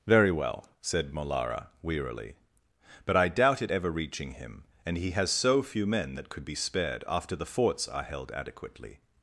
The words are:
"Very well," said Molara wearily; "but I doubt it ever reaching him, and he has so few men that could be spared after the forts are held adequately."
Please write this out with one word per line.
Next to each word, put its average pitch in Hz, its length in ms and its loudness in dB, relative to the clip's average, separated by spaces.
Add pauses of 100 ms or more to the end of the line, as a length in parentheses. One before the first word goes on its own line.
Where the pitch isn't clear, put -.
"Very 104 240 8
well," 71 360 -2 (140)
said 78 300 -2
Molara 67 560 -4 (160)
wearily; 64 500 -4 (720)
"but 95 100 0
I 90 120 8
doubt 123 340 4
it 113 100 -2
ever 90 220 0
reaching 73 420 -6
him, 57 320 -14 (220)
and 87 100 -2
he 90 140 -2
has 92 200 0
so 131 320 4
few 107 240 -2
men 82 280 -2
that 69 140 -10
could 73 160 -10
be 73 100 -8
spared 73 540 -2
after 87 260 -2
the 82 100 -6
forts - 440 0
are 69 160 -6
held 69 280 -8
adequately." - 680 -12 (220)